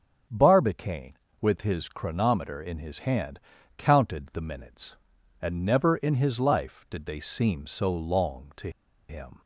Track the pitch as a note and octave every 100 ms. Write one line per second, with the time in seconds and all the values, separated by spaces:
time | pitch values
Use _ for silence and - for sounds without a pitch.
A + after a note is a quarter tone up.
0 | _ _ _ G#2+ D3 F#3+ A#2+ F2+ G2+ D#2+
1 | C2 - _ _ G#2+ F#2+ G#2 F2 - -
2 | F2 E2 A2+ A2 F2+ C#2+ E2+ D#2+ D#2 D2
3 | - A#2+ C#2+ C#2+ - - _ - - C#3+
4 | B2 D#2 C#2+ E2 D#2+ C#2+ A#1+ - - -
5 | _ _ _ _ E2+ F2 F#2 C3 E3 E3
6 | D3+ C3+ C#3 A#2+ C3+ A2 C#2 - _ F2
7 | D2+ D2+ - - A2+ D#2 D2 - G2 F2
8 | D#2+ F2+ E2+ C2 C#2+ - - - _ _
9 | - D#2 C2 -